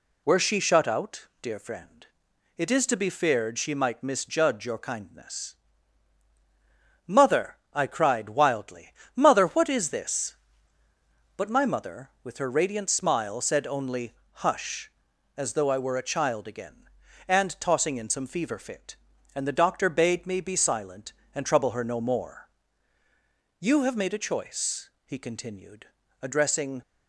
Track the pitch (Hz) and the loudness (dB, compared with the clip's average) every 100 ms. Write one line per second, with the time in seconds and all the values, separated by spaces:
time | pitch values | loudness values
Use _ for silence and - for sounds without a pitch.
0 | _ _ - 180 - 208 - 170 131 113 | _ _ 2 2 4 0 4 4 4 -2
1 | 202 - - _ 123 104 - 101 85 _ | -4 -14 -20 _ -10 -8 -10 -12 -14 _
2 | - _ _ _ _ - 165 262 254 220 | -20 _ _ _ _ -8 0 0 2 0
3 | 196 - 170 127 113 120 - 143 131 113 | -2 0 2 2 0 -4 -6 0 0 -2
4 | 131 131 - 160 156 110 113 113 - 113 | -6 -6 -4 2 2 2 -6 -8 -6 -10
5 | 95 73 - - - _ _ _ _ _ | -10 -20 -14 -12 -12 _ _ _ _ _
6 | _ _ _ _ _ _ _ _ _ _ | _ _ _ _ _ _ _ _ _ _
7 | - 214 277 143 98 - _ 147 139 - | 2 6 6 4 0 -14 _ -2 -2 2
8 | 156 117 104 110 143 113 - 87 85 _ | 2 2 -2 4 4 4 -6 -20 -20 _
9 | - - 294 202 180 330 330 262 151 113 | -10 6 8 8 6 2 2 0 -2 -6
10 | - - - _ _ _ _ _ _ _ | -4 -6 -6 _ _ _ _ _ _ _
11 | _ _ _ - 208 247 277 120 92 90 | _ _ _ -8 -2 0 0 -2 -6 -14
12 | 131 _ 123 - 135 131 190 208 196 - | -18 _ -16 -6 0 2 2 -2 -2 0
13 | 175 131 104 113 - 151 139 139 135 127 | 2 2 0 -4 0 0 0 -6 -4 -4
14 | 120 _ _ - 175 117 - - - _ | -6 _ _ -2 -2 -2 -8 -10 -14 _
15 | _ _ _ - 127 160 143 135 131 127 | _ _ _ -10 -4 0 2 0 -2 -4
16 | 127 170 143 113 104 104 95 - - _ | -4 -2 -2 -2 -10 -14 -16 -18 -20 _
17 | _ - - 190 190 - - 160 165 127 | _ -20 0 2 2 -4 0 2 2 -4
18 | 110 139 135 175 160 107 - 98 - - | -6 -6 -4 -6 -6 -8 -10 -16 -18 -20
19 | _ _ _ 139 139 135 170 - 190 156 | _ _ _ -6 -2 4 2 4 0 4
20 | 170 175 180 185 175 185 - 117 95 92 | 2 2 -2 -6 -4 -2 0 -2 -6 -16
21 | - _ _ 143 135 151 127 117 117 120 | -20 _ _ -8 2 2 2 -2 -4 -2
22 | 117 120 82 - - _ _ _ _ _ | 0 -2 -4 -16 -20 _ _ _ _ _
23 | _ _ _ _ _ _ 190 294 262 240 | _ _ _ _ _ _ 2 2 2 0
24 | 185 208 - 131 90 - - - - _ | -4 -4 -4 -4 -4 -6 -6 -6 -12 _
25 | _ 135 123 113 120 101 92 107 - _ | _ -10 -8 -10 -12 -14 -18 -20 -20 _
26 | _ _ 135 143 147 - 139 131 - _ | _ _ -4 0 2 0 -2 -8 -12 _